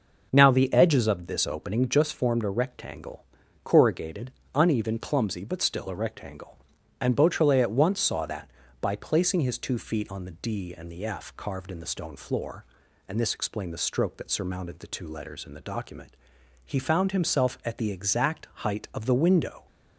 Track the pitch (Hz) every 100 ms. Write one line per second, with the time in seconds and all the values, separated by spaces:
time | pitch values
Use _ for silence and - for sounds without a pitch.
0 | _ _ _ 135 139 127 131 175 175 143
1 | 110 92 85 87 - 78 - 110 127 139
2 | 156 - 123 117 104 98 127 - 73 -
3 | 71 - _ _ _ _ - 165 120 95
4 | 80 85 127 _ _ - 175 127 107 113
5 | - 143 104 90 104 180 - - - 90
6 | 110 - 80 - - - _ _ _ _
7 | 123 123 165 - 147 135 117 117 165 196
8 | - 85 80 76 - - - _ 107 104
9 | - 156 180 180 127 - - 120 - 110
10 | 104 98 90 80 117 104 90 - 85 85
11 | 110 101 - - - 95 90 85 80 -
12 | 80 73 - 85 71 - - _ _ _
13 | - 104 113 - - 110 92 82 - -
14 | 104 - - - 92 92 87 82 - -
15 | 80 78 73 78 76 73 - 107 - 69
16 | - _ _ _ _ _ - 135 - 160
17 | 190 190 170 143 127 - - - 110 95
18 | 101 120 143 160 - - 107 104 - 127
19 | 110 127 170 185 82 - _ _ _